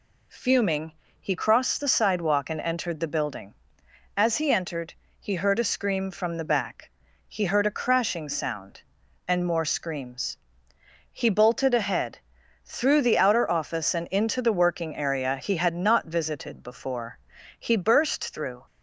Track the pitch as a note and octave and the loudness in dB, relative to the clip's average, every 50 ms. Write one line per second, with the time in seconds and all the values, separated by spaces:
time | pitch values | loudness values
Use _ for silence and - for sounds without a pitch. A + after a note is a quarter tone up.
0 | _ _ _ _ _ _ - - - B3 C4 B3+ A3+ F3+ D#3 D3 D#3 D#3+ _ _ | _ _ _ _ _ _ -20 -4 2 2 4 4 4 2 0 0 -2 -8 _ _
1 | _ _ _ _ _ - F3+ - - A3 A3 B3 B3+ - - - C#4+ C4+ - - | _ _ _ _ _ -4 -4 -2 2 4 4 4 4 0 -4 -2 -2 0 2 2
2 | A3+ G3 F#3 F3 E3+ D#3 D3 C#3+ C#3 - D#3+ D#3 - E3 E3 E3+ - F3 E3 D3 | 2 2 2 0 2 2 2 2 0 -2 -6 -4 -2 -4 -4 -4 -4 -6 -4 -4
3 | D#3+ D3+ D3 D#3 D3+ D3 C3+ A#2+ G2+ G2+ - _ _ _ _ _ _ _ - - | -4 -2 0 0 -2 -2 -4 -8 -12 -12 -20 _ _ _ _ _ _ _ -20 -20
4 | _ _ _ G3+ G#3 A#3 - - D#4 D#4 A#3+ F#3+ F3+ - F3+ E3+ E3 E3 - _ | _ _ _ 0 2 2 2 0 0 2 2 0 0 -4 -6 -6 -6 -8 -12 _
5 | _ _ _ _ - - G3 D#3+ F3+ G3+ G3 A3 A#3 - - - - G3+ G3 F#3+ | _ _ _ _ -6 -4 -4 0 2 2 2 2 0 -2 -4 -4 -2 -2 -2 0
6 | F#3+ F#3+ F3+ - F#3 E3+ E3+ E3 D#3+ D#3 D#3 C#3 A#2+ A2+ - - - _ _ _ | -2 -4 -4 -4 -4 -4 -2 -4 0 0 0 0 0 -4 -12 -18 -20 _ _ _
7 | _ _ _ _ _ _ - - G#3+ E3+ G3 G#3 G3+ G#3 G#3 - - B3+ B3+ B3+ | _ _ _ _ _ _ -4 -4 -2 0 2 2 0 0 -2 -2 0 2 2 2
8 | A#3 - - E3+ D#3 C#3+ - - D#3 B2+ A2 G2+ F#2+ G2 - - _ _ _ _ | 2 -2 -4 -6 -6 -6 -6 -4 -4 -4 -4 -6 -10 -14 -20 -20 _ _ _ _
9 | _ _ _ _ _ - F3+ F3+ F3 F3 E3+ E3 D#3+ - - - - E3 D#3 D3 | _ _ _ _ _ -2 0 0 2 0 0 0 0 -2 -4 -4 -4 -6 -6 -6
10 | C3 B2 B2 B2 - - - _ _ _ _ _ _ _ _ _ _ - - - | -8 -10 -8 -8 -8 -8 -8 _ _ _ _ _ _ _ _ _ _ -20 -20 -20
11 | _ _ _ - - A#3 F#3 G3 G#3+ A3 A#3 - C4+ C4+ A#3 A#3 G3+ G3+ G3 D#3 | _ _ _ 0 0 2 4 6 6 6 6 4 2 2 4 2 2 2 0 0
12 | B2+ A#2 - - _ _ _ _ _ _ _ _ _ - - - A#3 C4 D4 D4+ | 0 -2 -6 -14 _ _ _ _ _ _ _ _ _ -14 -8 0 2 4 4 4
13 | A#3+ B3 G#3+ - F#3 G3 G#3+ A#3 A3+ - F3+ E3 D3+ - E3 E3 D#3 - - E3+ | 4 4 4 4 4 4 4 4 2 2 0 0 0 -2 -4 -2 -2 -2 -2 -2
14 | F3 - F#3 G3 A3 A3+ - B3+ A3+ A#3 G#3 F3 F3 F3 E3+ - E3+ D#3+ - - | -4 -2 0 0 0 0 -2 0 0 0 2 4 2 2 2 -2 -8 -6 -4 -4
15 | D3 C#3 C#3 C3+ C3 C3 C3+ C3+ - - G3 D#3 F3 F3 E3+ F3 F3+ G#3 A#3 - | -2 -2 0 0 0 -2 -2 -2 -2 -2 -2 0 0 0 0 0 2 2 2 2
16 | - E3 D#3+ E3+ D#3 D#3 D3+ - - D3 C#3+ C3 C3 B2 B2 - - C#3 B2+ A#2+ | 0 -2 -2 -2 -2 -2 -6 -6 -6 -12 -12 -10 -12 -14 -14 -8 -6 -4 -4 -4
17 | A#2 A#2 - - _ _ - - - - - _ - - A#3 G3+ E3 A3 A3+ C#4+ | -6 -8 -12 -16 _ _ -20 -20 -20 -20 -20 _ 0 0 0 2 4 4 4 4
18 | D#4+ - - - - - - D#3 D3+ C3 B2 B2 B2+ _ _ _ | 4 2 -4 -6 -8 -10 -6 -6 -6 -6 -8 -10 -16 _ _ _